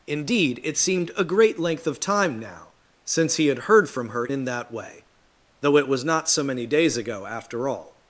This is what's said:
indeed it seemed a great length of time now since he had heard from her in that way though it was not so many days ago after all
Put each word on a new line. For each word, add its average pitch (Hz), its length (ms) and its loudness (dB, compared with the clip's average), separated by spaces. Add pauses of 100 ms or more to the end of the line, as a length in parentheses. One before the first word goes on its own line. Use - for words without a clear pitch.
indeed 147 560 0
it 151 140 -4
seemed 180 400 0
a 202 60 0
great 208 360 4
length 165 280 -2
of 143 120 -4
time 185 400 0
now 95 340 -16 (320)
since 160 300 0
he 156 120 2
had 131 120 0
heard 202 300 4
from 120 200 -8
her 120 220 -4
in 139 140 -4
that 120 280 -6
way - 320 -12 (560)
though 143 160 4
it 135 120 6
was 131 160 0
not 160 240 0
so 151 140 2
many 127 240 -4
days 147 300 2
ago 104 300 -6
after 117 420 -6
all 95 300 -8 (100)